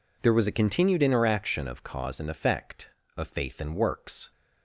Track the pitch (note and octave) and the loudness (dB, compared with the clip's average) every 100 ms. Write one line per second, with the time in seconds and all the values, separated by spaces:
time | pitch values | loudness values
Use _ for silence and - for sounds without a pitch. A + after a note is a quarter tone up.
0 | _ _ A#2 A2+ G#2 - G#2+ - F#3+ F3+ | _ _ 4 4 2 2 2 4 2 4
1 | C#3 B2 A#2 G#2+ - - C2+ B1 - C2+ | 2 4 2 0 -2 -4 -4 -8 -10 -6
2 | B1+ - D#2 D#2 C3 F#2 - - - _ | -6 -4 -6 -2 0 -2 -6 -18 -18 _
3 | _ - D#2 - C2+ - D2 E2+ G#2+ - | _ -10 -6 -4 -6 -6 -8 -2 -2 -2
4 | - - - _ _ _ | -6 -6 -6 _ _ _